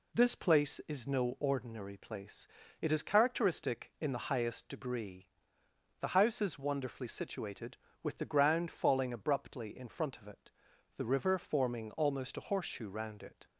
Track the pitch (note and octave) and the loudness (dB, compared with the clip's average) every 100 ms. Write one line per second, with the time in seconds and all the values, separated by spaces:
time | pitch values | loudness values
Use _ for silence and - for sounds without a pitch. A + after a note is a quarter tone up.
0 | _ - A#3+ - - D#3 D3 - - C#3+ | _ 4 4 4 6 6 6 -2 -2 -6
1 | A#2+ C3+ B2 - C#3 C3+ A#2 A2+ G2 G2+ | 0 0 0 0 0 0 -4 -8 -8 -10
2 | - G#2 G2+ - - - - - D#3+ D3+ | -6 -8 -6 -12 -14 -18 -20 -4 0 0
3 | - G#3 B3 - G#3 - C#3 A#2+ - _ | 4 4 4 2 0 0 -4 -4 -10 _
4 | C#3+ B2 - C3 A#2+ - - B2 B2 B2 | -2 -2 0 0 2 -2 -8 -8 -4 -4
5 | G#2 F#2 - _ _ _ _ _ _ _ | -4 -10 -18 _ _ _ _ _ _ _
6 | - F#3+ A3+ - G3 - C#3 C#3+ C3 - | 2 4 4 2 -2 -2 -2 0 -2 -6
7 | B2 - E3 - G#2+ G2+ A#2 - _ _ | -6 -4 -6 -4 -6 -6 -10 -10 _ _
8 | D#3 - A2 D3 C#3+ E3 F3 - D3+ C3 | -6 -4 0 4 4 4 -2 0 2 2
9 | B2+ A#2 D3+ C#3 - C3 A2 - B2 - | 0 -2 0 0 -2 -8 -8 -8 -12 -4
10 | D3+ - G#2 G2+ - _ _ _ _ - | -4 -4 -14 -16 -20 _ _ _ _ -6
11 | A#2 C3+ F#3 F#3 - D3 B2+ A#2+ A2 - | 0 2 2 0 0 0 2 0 -6 0
12 | D3 C#3 B2+ - - G3 - - G#2 G2+ | 0 0 -6 -8 -2 -4 -2 -8 -6 -6
13 | A2 G#2+ G2+ - - | -6 -8 -14 -16 -20